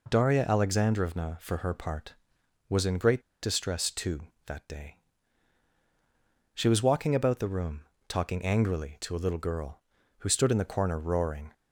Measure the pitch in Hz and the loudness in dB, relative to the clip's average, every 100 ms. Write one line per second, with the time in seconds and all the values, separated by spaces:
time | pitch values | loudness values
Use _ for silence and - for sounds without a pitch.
0 | - 117 127 139 - 107 101 101 107 107 | 2 2 4 4 4 4 4 4 2 2
1 | 87 85 80 80 - 85 92 87 - 78 | 0 -2 -6 -8 -6 -4 -2 -4 -6 -8
2 | - - _ _ _ _ _ 98 95 90 | -10 -20 _ _ _ _ _ 0 0 2
3 | 117 127 _ _ 107 - - 87 - - | 2 2 _ _ -4 -2 -2 -4 -4 -4
4 | 95 78 82 _ - 73 - 76 76 _ | -4 -6 -10 _ -12 -12 -10 -14 -14 _
5 | _ _ _ _ _ _ _ _ _ _ | _ _ _ _ _ _ _ _ _ _
6 | _ _ _ _ _ - 117 113 127 147 | _ _ _ _ _ 0 2 4 4 2
7 | 151 139 131 123 104 95 85 73 - _ | 2 2 2 0 -2 -2 -4 -6 -14 _
8 | _ 92 85 90 92 104 104 85 71 76 | _ -4 -2 -4 2 2 2 0 -4 -10
9 | - 85 92 85 85 82 73 - _ _ | -6 -2 -2 -2 -4 -4 -8 -12 _ _
10 | _ _ 101 - 131 113 95 - 95 80 | _ _ -2 2 2 2 0 0 0 0
11 | 80 87 82 76 73 _ _ | 0 0 0 -4 -12 _ _